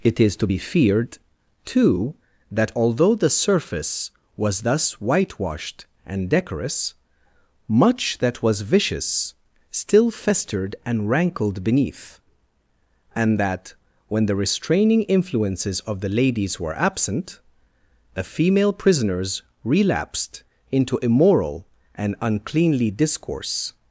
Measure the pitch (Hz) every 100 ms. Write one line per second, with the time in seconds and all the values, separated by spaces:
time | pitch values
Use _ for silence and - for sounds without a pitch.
0 | 117 113 107 - 104 92 - 180 113 104
1 | 120 - _ _ _ _ - 254 220 87
2 | 131 - _ _ _ 101 110 120 117 117
3 | 180 226 160 - - 190 - 80 - -
4 | - _ _ - 104 98 113 151 - -
5 | 104 165 190 - 90 76 - - - _
6 | - 98 92 160 185 78 117 - - -
7 | _ _ _ _ _ _ - 110 208 247
8 | - - 123 - 113 101 101 190 - 73
9 | - - - _ _ _ _ - - 208
10 | 233 - - 202 - 98 98 - - 117
11 | 104 139 180 - 107 98 95 131 104 -
12 | - - _ _ _ _ _ _ _ _
13 | _ 113 110 107 98 92 - - _ _
14 | _ 110 104 101 104 - - 175 220 226
15 | 208 190 185 117 101 95 104 92 - 98
16 | 98 107 131 117 95 - 82 78 180 196
17 | - 110 185 - _ _ _ _ _ _
18 | _ - - - 170 196 202 202 196 160
19 | 107 90 95 - _ _ 110 170 202 76
20 | 73 - - - _ _ _ 135 131 120
21 | 120 117 185 151 78 76 - _ _ -
22 | 104 98 117 104 - 151 170 135 113 104
23 | 156 - - 69 - - - _ _